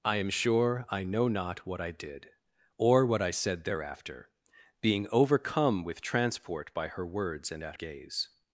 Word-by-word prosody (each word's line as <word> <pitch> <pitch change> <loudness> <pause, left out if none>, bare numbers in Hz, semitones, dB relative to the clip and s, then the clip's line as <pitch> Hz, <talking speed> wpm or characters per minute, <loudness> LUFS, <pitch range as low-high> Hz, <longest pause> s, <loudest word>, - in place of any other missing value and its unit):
I 105 - +2
am 100 -1 -1
sure 120 +3 +3
I 100 -1 -3
know 110 +6 +1
not 90 -7 -3
what 90 -1 -6
I 85 -1 -4
did, 75 -4 -13 0.5
or 125 +3 +7
what 110 -4 +2
I 90 - +1
said 90 -1 0
thereafter, - - -7 0.5
being 105 -2 +2
overcome 140 - +4
with 85 -1 -8
transport 120 -1 -2
by - - -3
her 90 - -7
words 85 -5 -4
and 80 -1 -9
at 80 - -10
gaze. - - -5
100 Hz, 170 wpm, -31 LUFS, 90-120 Hz, 0.5 s, or